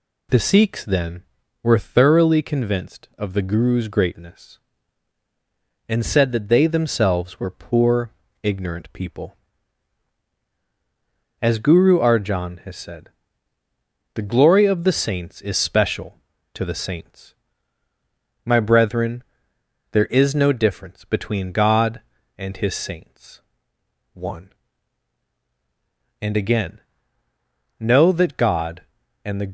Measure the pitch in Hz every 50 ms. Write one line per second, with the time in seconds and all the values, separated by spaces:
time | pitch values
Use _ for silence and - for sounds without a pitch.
0 | _ _ _ _ _ _ 131 117 - - - 202 220 202 - - - 104 95 90
1 | 85 85 85 87 _ _ _ _ _ _ _ _ - 117 117 110 - - _ 127
2 | 131 143 160 170 165 160 160 156 151 - 151 139 120 101 101 92 92 98 - -
3 | - _ _ - 107 95 90 104 95 92 107 113 120 123 123 123 113 107 - 107
4 | 92 87 - - 85 85 - _ - - - _ _ _ _ _ _ _ _ _
5 | _ _ _ _ _ _ _ _ _ _ _ _ _ _ _ _ _ - 113 117
6 | 110 - - 151 139 127 120 113 104 98 117 127 151 160 156 160 160 143 - -
7 | 113 95 90 87 90 - - _ - 92 - _ - - 123 117 120 120 120 120
8 | 120 113 _ _ _ _ _ _ - 104 98 92 92 87 82 85 - - _ -
9 | 95 87 _ 85 85 - _ _ _ _ _ _ _ _ _ _ _ _ _ _
10 | _ _ _ _ _ _ _ _ _ _ _ _ _ _ _ _ _ _ _ _
11 | _ _ _ _ _ _ _ _ 117 117 117 110 110 143 165 180 190 190 180 135
12 | - 120 117 113 101 98 98 90 90 87 90 85 - 95 85 - - - 87 80
13 | 82 - _ _ _ _ _ _ _ _ _ _ _ _ _ _ _ _ _ _
14 | _ _ _ - 104 101 117 123 139 160 185 202 208 196 196 170 170 185 175 -
15 | - - 95 90 85 82 - - - 101 98 - - - - 110 104 - - -
16 | 92 92 _ _ _ _ _ _ _ _ _ - 104 87 87 - - - 92 82
17 | - _ _ - - - _ _ _ _ _ _ _ _ _ _ _ _ _ _
18 | _ _ _ _ _ _ _ _ _ 117 120 117 107 101 117 117 113 107 - 117
19 | 117 113 117 120 - _ _ _ _ _ _ _ _ _ _ _ _ _ - 107
20 | 104 - 113 131 139 139 139 147 139 143 135 110 - 104 - - - 92 _ _
21 | - _ - 104 - - 107 98 92 92 87 110 107 107 110 110 117 113 117 113
22 | _ _ _ _ _ _ _ - 98 98 95 - 104 95 - - - - 87 80
23 | - _ _ _ - - - _ _ _ _ _ _ _ _ _ _ _ _ _
24 | _ _ _ 95 90 87 80 87 90 _ _ _ _ _ _ _ _ _ _ _
25 | _ _ _ _ _ _ _ _ _ _ _ _ _ _ _ _ _ _ _ _
26 | _ _ _ _ 107 107 104 107 101 113 117 117 98 82 - - _ _ _ _
27 | _ _ _ _ _ _ _ _ _ _ _ _ _ _ _ _ 113 110 120 135
28 | 160 180 180 160 180 165 - - 123 107 92 82 82 82 82 - _ _ _ _
29 | _ _ _ _ _ 107 101 98 101 101